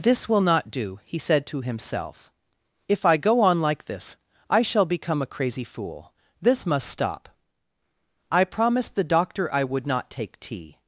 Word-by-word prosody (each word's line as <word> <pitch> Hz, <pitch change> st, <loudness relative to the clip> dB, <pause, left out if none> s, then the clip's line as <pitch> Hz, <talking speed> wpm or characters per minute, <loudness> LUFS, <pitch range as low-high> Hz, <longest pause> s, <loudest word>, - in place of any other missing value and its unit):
"This 245 Hz, +2 st, +3 dB
will 215 Hz, -2 st, +4 dB
not 170 Hz, -3 st, +3 dB
do," 105 Hz, -8 st, -6 dB
he 165 Hz, -, -6 dB
said 155 Hz, -3 st, +2 dB
to 145 Hz, -, -5 dB
himself. 120 Hz, -3 st, -7 dB, 0.6 s
"If 205 Hz, -1 st, 0 dB
I 165 Hz, -3 st, +6 dB
go 225 Hz, +9 st, +3 dB
on 180 Hz, -4 st, +5 dB
like 150 Hz, -2 st, 0 dB
this -, -, -9 dB, 0.3 s
I 215 Hz, -, +5 dB
shall 220 Hz, -4 st, +3 dB
become 165 Hz, -3 st, -2 dB
a 135 Hz, -, -6 dB
crazy 125 Hz, -2 st, -3 dB
fool. -, -, -11 dB, 0.3 s
This 250 Hz, 0 st, +3 dB
must 145 Hz, -6 st, 0 dB
stop! -, -, -4 dB, 1.0 s
I 180 Hz, +3 st, +5 dB
promised 235 Hz, +5 st, 0 dB
the 185 Hz, -6 st, -1 dB
doctor 175 Hz, +1 st, +1 dB
I 140 Hz, -1 st, +2 dB
would 135 Hz, 0 st, -4 dB
not 130 Hz, -3 st, -2 dB
take -, -, -9 dB
tea. 80 Hz, -4 st, -11 dB
165 Hz, 175 wpm, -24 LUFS, 135-200 Hz, 1.0 s, I